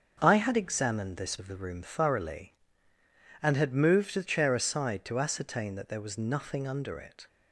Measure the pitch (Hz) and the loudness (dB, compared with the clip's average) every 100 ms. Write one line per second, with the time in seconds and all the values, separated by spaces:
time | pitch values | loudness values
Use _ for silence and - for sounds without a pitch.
0 | _ _ 156 208 220 233 185 - 127 110 | _ _ 6 6 4 0 -2 -2 0 0
1 | 95 90 92 - 98 95 95 87 87 - | -4 -6 -8 -8 -10 -8 -6 -8 -8 0
2 | 156 123 80 78 98 _ _ _ _ _ | 2 2 -2 -8 -14 _ _ _ _ _
3 | _ _ - - 151 135 147 127 156 190 | _ _ -20 -2 0 2 2 4 6 6
4 | 202 196 180 - 143 123 - 151 135 98 | 2 -4 -2 2 4 2 0 0 -2 -2
5 | - 120 147 - 139 123 104 98 - 107 | -4 -2 -2 -4 -6 -4 -4 -6 -8 -8
6 | 104 104 110 139 - 143 135 139 127 80 | -6 -4 -2 -2 -2 -6 -4 -6 -6 -8
7 | - - - _ _ | -12 -20 -20 _ _